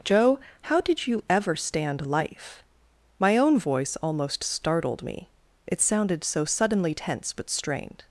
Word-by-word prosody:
"Joe, 235 +7 +5 0.2
how 320 +4 +3
did 345 -3 0
you 230 -3 -1
ever 185 -2 +2
stand 150 -2 -3
life?" 150 +3 -4 0.6
My 200 +3 +5
own 285 +2 +6
voice 135 - -2
almost 155 -3 -3
startled 165 +1 -1
me, - - -10 0.4
it - - -3
sounded 200 -7 +3
so 150 -2 0
suddenly 195 -3 +1
tense - - -5
but - - -11
strained. - - -4
175 Hz, 150 wpm, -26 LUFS, 155-220 Hz, 0.6 s, own